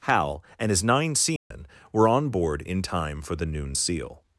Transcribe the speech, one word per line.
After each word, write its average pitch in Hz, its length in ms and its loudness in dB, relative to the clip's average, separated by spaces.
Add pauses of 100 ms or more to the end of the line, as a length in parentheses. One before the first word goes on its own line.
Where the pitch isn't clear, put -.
Hal 78 420 0 (140)
and 107 140 0
his 92 120 2
nine 139 320 2
seamen - 520 -4 (240)
were 110 160 6
on 135 220 4
board 82 320 0
in 92 200 -2
time 78 400 -4
for - 140 -4
the 82 100 -2
noon 73 300 -4
seal. 73 500 -4 (140)